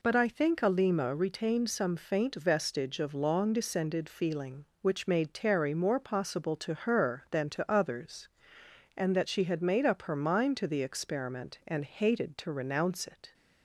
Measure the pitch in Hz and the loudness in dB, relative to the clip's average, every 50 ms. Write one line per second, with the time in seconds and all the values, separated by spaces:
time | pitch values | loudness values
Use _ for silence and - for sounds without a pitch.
0 | - 233 226 240 240 226 - - 294 330 330 - 254 202 185 180 190 185 175 160 | 2 4 4 4 2 2 2 2 2 2 2 4 2 2 4 4 4 4 4 4
1 | 131 123 139 151 185 196 - - 220 220 233 240 240 220 - - 202 180 175 165 | 2 0 0 0 -2 -2 -2 -2 -2 0 2 0 0 -2 -2 -2 0 -2 -2 -4
2 | - - 202 196 226 269 - - 147 180 156 156 - - - 147 135 131 131 - | -2 -2 0 0 0 0 -4 0 2 2 2 2 2 -2 -2 -2 -4 -2 -2 -4
3 | 151 143 151 139 143 151 160 180 202 214 220 233 220 - - 180 160 156 160 165 | -4 -4 -2 0 0 2 2 2 2 2 0 0 -2 -2 -2 -2 -2 0 -2 -4
4 | 160 - - - 180 160 156 147 139 131 131 143 147 _ _ _ - 190 190 - | -4 -6 -6 -4 -2 -2 -2 -4 -6 -8 -12 -14 -16 _ _ _ 0 0 0 0
5 | - - 180 165 160 147 _ - - 220 202 175 151 143 151 165 180 196 240 269 | 0 2 2 2 2 0 _ -2 0 2 2 4 2 2 0 2 2 2 2 0
6 | - - 220 196 185 - - 185 151 165 156 - - - 160 - - 233 240 226 | -2 -2 -2 -2 -2 -2 -6 -4 -2 -2 -4 -4 -4 -6 -6 -4 0 2 2 2
7 | 156 123 120 131 - _ - 160 147 147 - - - - 214 208 185 - 120 120 | 2 2 -2 -6 -8 _ -2 -2 -2 -2 -4 -6 -2 2 2 2 2 2 -4 -8
8 | 160 - - - - - _ _ _ - - - - - - - - _ _ - | -8 -12 -16 -16 -18 -18 _ _ _ -20 -20 -20 -20 -20 -20 -20 -20 _ _ -2
9 | 185 185 185 185 - - - 208 185 165 180 160 175 180 185 233 285 262 190 - | 0 2 2 2 0 0 0 -2 0 0 0 0 0 2 2 4 4 2 0 0
10 | - - 156 143 147 156 175 208 247 285 269 - 208 147 151 143 131 135 - - | -2 -4 -2 0 0 2 2 2 2 2 0 -2 -2 -2 0 -2 -2 -2 -4 -8
11 | - - 160 139 131 127 127 127 135 - - - _ - 170 147 147 - - - | -6 -4 -4 -4 -4 -4 -6 -8 -10 -12 -14 -18 _ -4 -4 -4 -4 -6 -4 0
12 | 214 214 240 - - 165 143 - - 165 151 139 127 135 139 147 165 185 180 - | 2 2 2 2 -2 -6 -6 -10 -8 -6 -4 -4 -4 0 0 2 2 2 0 -2
13 | - - - _ - - _ _ _ _ _ _ | -10 -12 -12 _ -20 -20 _ _ _ _ _ _